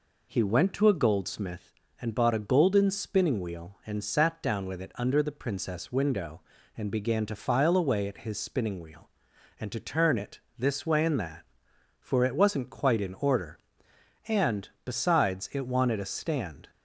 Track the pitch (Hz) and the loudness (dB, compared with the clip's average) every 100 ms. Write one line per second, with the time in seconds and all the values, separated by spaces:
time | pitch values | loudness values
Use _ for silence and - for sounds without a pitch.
0 | _ _ _ 127 101 113 190 - 214 175 | _ _ _ 0 2 2 2 4 4 6
1 | 120 101 92 - 92 90 _ _ _ _ | 4 2 -2 -6 -6 -6 _ _ _ _
2 | 117 110 117 110 101 127 185 196 101 - | -4 2 2 2 2 4 6 4 2 -2
3 | - 95 117 110 87 85 87 - - 104 | -2 0 2 0 -2 -6 -10 -12 -6 -4
4 | - - 160 - 131 104 95 90 92 - | -2 0 0 0 -4 -2 -4 -6 -8 -4
5 | 123 143 147 - 123 98 - 87 - 127 | 0 2 0 -4 -6 -4 -6 -8 -4 -2
6 | 143 104 80 80 _ - _ - 104 107 | 0 -2 -4 -12 _ -20 _ -8 -4 -2
7 | 107 110 107 107 - 127 156 180 156 104 | 0 0 0 -4 0 2 4 4 2 0
8 | 101 - 113 104 - - 110 95 80 78 | 0 -4 -8 -6 -4 -2 -2 -4 -10 -16
9 | - _ _ _ - _ 104 113 - 151 | -20 _ _ _ -20 _ -8 -6 -4 0
10 | 165 117 101 - _ - 131 135 160 151 | 2 2 -2 -14 _ -2 -2 -2 0 2
11 | 160 143 82 80 _ _ _ _ _ _ | 2 0 -2 -8 _ _ _ _ _ _
12 | - 127 127 135 196 139 123 - 135 113 | -2 2 2 2 2 0 -6 -2 2 2
13 | 95 95 143 123 80 - _ _ _ _ | -2 -2 0 0 -2 -12 _ _ _ _
14 | _ _ - 214 147 104 - _ - - | _ _ -4 0 0 0 -6 _ -8 -4
15 | - 165 104 95 - 139 131 127 127 107 | 2 2 2 -2 -6 -6 -2 0 2 0
16 | 98 - - 147 90 73 - _ | -4 -6 -4 -2 -4 -10 -20 _